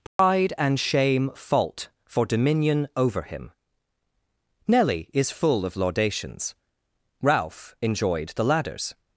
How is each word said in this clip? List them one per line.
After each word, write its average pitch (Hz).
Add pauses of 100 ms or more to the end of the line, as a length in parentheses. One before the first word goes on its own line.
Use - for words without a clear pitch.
Pride 190
and 139
shame 135
fault - (160)
for 120
dominion 147
over 113
him. 65 (1160)
Nellie 151
is 135
full 123
of 92
laudations. 95 (680)
Ralph 131
enjoyed 95
the 113
ladders. 143 (220)